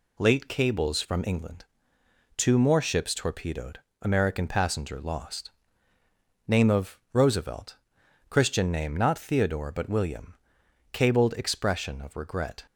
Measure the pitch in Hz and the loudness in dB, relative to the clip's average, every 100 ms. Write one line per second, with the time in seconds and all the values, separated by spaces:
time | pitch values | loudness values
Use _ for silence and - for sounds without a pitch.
0 | _ _ 101 135 - - 127 101 78 76 | _ _ 2 2 -2 -2 0 0 -2 -2
1 | - 87 101 87 82 82 - _ _ _ | -4 -4 -2 -6 -8 -16 -20 _ _ _
2 | _ _ _ - - 123 131 160 - 87 | _ _ _ -2 2 4 4 4 2 -2
3 | - - 85 - 85 76 62 - _ _ | -2 -6 -6 -6 -8 -8 -10 -16 _ _
4 | 101 98 98 95 87 101 90 - 71 67 | 0 2 2 0 -2 0 0 -2 -8 -8
5 | 78 78 73 - - _ _ _ _ _ | -6 -6 -8 -14 -16 _ _ _ _ _
6 | _ _ _ _ - 113 110 101 95 - | _ _ _ _ 0 4 6 4 0 -12
7 | _ 120 135 104 - 57 - - _ _ | _ 4 4 2 -6 -12 -14 -20 _ _
8 | _ _ _ - 131 - 90 82 78 78 | _ _ _ 2 2 2 0 0 -2 0
9 | 123 160 - 143 95 78 73 85 - 107 | 0 0 -2 0 2 -2 -6 -6 -2 -2
10 | 90 57 - - _ _ _ _ _ - | -2 -6 -14 -20 _ _ _ _ _ 0
11 | 123 120 120 - - - 107 90 - 69 | 2 4 2 0 -6 -2 -2 -2 -6 -10
12 | 67 - 76 92 78 - - | -10 -10 -8 -6 -6 -10 -20